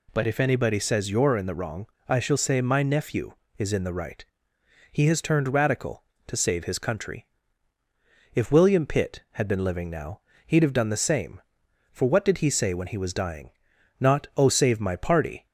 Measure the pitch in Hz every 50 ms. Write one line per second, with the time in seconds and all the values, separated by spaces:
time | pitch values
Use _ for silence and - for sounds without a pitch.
0 | _ - - 110 110 113 107 - 131 131 131 123 123 113 110 101 - - 123 107
1 | 98 101 98 113 135 143 123 104 92 92 87 80 90 78 76 87 104 _ _ _
2 | _ - 131 123 - - 147 131 - - 135 131 127 123 131 143 143 139 139 151
3 | - - - 98 62 53 - _ _ _ _ - 110 98 104 98 90 90 87 90
4 | 82 67 - - - _ _ _ _ _ _ _ _ _ _ _ - _ - -
5 | 147 151 165 - - - 156 147 135 131 127 143 147 147 123 - - 67 53 -
6 | _ _ _ _ _ - - - - 113 90 87 85 - 87 - - - 113 101
7 | - - - 110 _ _ _ _ _ _ _ _ _ _ _ _ _ _ _ _
8 | _ _ _ _ _ _ _ 123 113 - 139 160 185 202 196 175 151 - - 131
9 | 87 - - - _ _ _ - 110 98 101 95 95 95 87 87 87 85 82 80
10 | 73 76 - _ _ _ _ _ _ - 156 160 160 143 131 127 113 107 107 107
11 | - - 160 123 85 57 - - _ _ _ _ _ _ _ _ _ _ _ -
12 | 135 123 147 202 - 196 180 - - 147 - - 120 98 90 90 92 90 - 101
13 | 92 90 90 - 95 87 80 73 67 - _ _ _ _ _ _ _ _ _ _
14 | 127 135 139 147 - - _ - 139 131 - - 147 127 120 107 107 92 90 -
15 | - - 170 165 123 - - - _ _